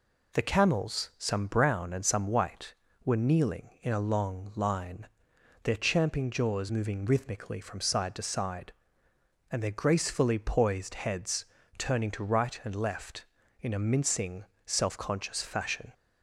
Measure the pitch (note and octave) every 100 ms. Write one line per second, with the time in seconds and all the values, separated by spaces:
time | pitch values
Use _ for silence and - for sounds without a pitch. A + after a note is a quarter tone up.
0 | _ _ _ - - F#3+ G3 A2+ G2+ -
1 | - _ - G#2 G2+ A#2+ D3 G2+ F2 F2+
2 | F#2 G#2+ G2 A2+ F#2 - - - _ _
3 | - A#2 A#2+ D#3+ B2+ F2 - _ B2+ G#2+
4 | G#2 G#2 G2 F#2 G2 G#2 G#2 F#2+ F2+ F#2+
5 | - _ _ _ _ - - A2 - E3+
6 | D#3+ D3+ B2+ A#2 A#2 G2+ G2 A2 G#2+ G2
7 | G2+ C3+ - G2 - G#2 - F#2+ - A2
8 | F#2 G2+ - - F#2+ F2+ - - _ _
9 | _ _ _ _ _ B2+ G#2+ G#2 C#3+ E3
10 | - - B2+ A2 - - A2 F#2+ F#2 -
11 | - F#2+ - - - _ _ - - B2
12 | A2 G2+ G2+ A2+ A#2+ - G#2+ G2 A2 F#2
13 | - - - _ _ _ B2+ G2+ G#2+ C3+
14 | C#3 - F#2 F#2 - _ - - G2 -
15 | - G2+ - - - G#2 - - - -
16 | _ _